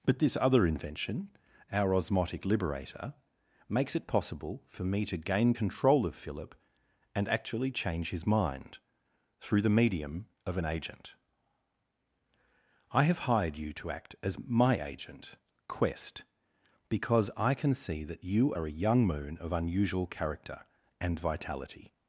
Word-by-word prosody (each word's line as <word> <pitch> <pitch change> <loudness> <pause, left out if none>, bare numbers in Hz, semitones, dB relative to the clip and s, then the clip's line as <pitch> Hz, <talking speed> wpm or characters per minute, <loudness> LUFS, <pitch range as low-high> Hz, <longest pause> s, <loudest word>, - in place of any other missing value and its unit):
"But 130 -1 +3
this 150 -4 +4
other 130 -5 +6
invention, 80 - -3 0.4
our 100 -1 +2
Osmotic 90 -1 +1
Liberator, 90 - -2 0.6
makes - - 0
it - - -2
possible - - -2
for - - -10
me 100 +3 0
to 95 -2 -3
gain 100 +8 +3
control 120 +4 +4
of - - -6
Philip - - -10 0.6
and 100 0 0
actually 115 +3 -1
change 85 -8 -2
his 90 -1 -5
mind, 95 -11 0 0.6
through 105 0 +2
the 110 -1 +4
medium 90 -5 +1 0.2
of 90 0 -3
an 90 - -1
agent. 80 -1 -6 1.8
I 140 - +6
have 170 -2 +2
hired 100 -11 +2
you 75 -1 -7
to - - -8
act - - -9
as 95 -1 -2
my 120 - +4
Agent, 70 -2 -10 0.3
Quest, - - -2 0.6
because 115 -3 +2
I 125 +6 +2
can 140 0 +2
see 80 - -2
that 85 +1 -10
you 110 +10 +3
are 80 -2 -3
a 75 +2 -8
young 110 +2 +5
moon 75 -1 -4
of 85 +1 -7
unusual 90 +2 0
character - - -6 0.3
and 85 -3 -2
vitality. 80 -3 -6
95 Hz, 145 wpm, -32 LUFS, 80-115 Hz, 1.8 s, other